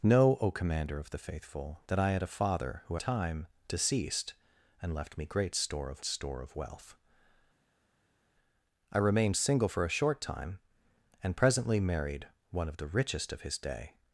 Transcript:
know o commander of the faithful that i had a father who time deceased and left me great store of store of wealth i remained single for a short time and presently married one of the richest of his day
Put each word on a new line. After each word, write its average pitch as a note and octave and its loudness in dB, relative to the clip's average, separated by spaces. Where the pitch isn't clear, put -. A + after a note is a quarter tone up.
know C3 8
o G#2+ 4
commander D#2 -2
of D2+ -8
the D2+ -6
faithful D2+ -8
that F#2+ 2
i G2 4
had F#2+ 2
a F2+ -2
father F2 0
who E2+ -2
time E2+ -2
deceased - -2
and E2+ -2
left D2 -6
me D2+ -4
great G2 -2
store C#2+ -4
of C#2+ -10
store C#2 -6
of - -10
wealth - -10
i G2+ 2
remained G#2 4
single B2 2
for F2+ 2
a E2+ -2
short C#3+ 0
time - -8
and F2+ 0
presently B2+ 4
married D2+ 0
one E2+ -2
of D2+ -10
the D2 -8
richest D#2+ -2
of - -10
his - -8
day C2+ -8